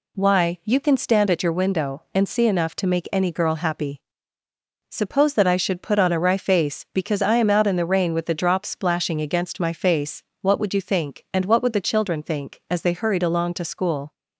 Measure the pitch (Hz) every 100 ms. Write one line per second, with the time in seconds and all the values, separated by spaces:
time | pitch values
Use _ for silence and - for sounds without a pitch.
0 | _ - 196 196 170 175 - 269 294 269
1 | - 214 202 170 170 165 190 170 143 139
2 | _ 190 196 - 233 190 160 - 185 180
3 | - 196 185 165 160 160 165 151 143 143
4 | _ _ _ _ _ _ _ _ _ -
5 | 202 277 294 - 185 180 - 180 - 208
6 | 180 165 180 190 - 185 147 - - 190
7 | - 202 190 233 214 208 214 185 170 190
8 | 175 165 160 160 180 185 - - 185 175
9 | - 156 151 175 175 - 170 165 185 160
10 | 147 - _ _ 190 202 196 196 - 185
11 | 147 - _ 190 185 226 247 226 - 214
12 | 196 156 151 151 139 - _ 175 175 175
13 | 220 190 170 170 175 175 170 - 180 143
14 | 143 _ _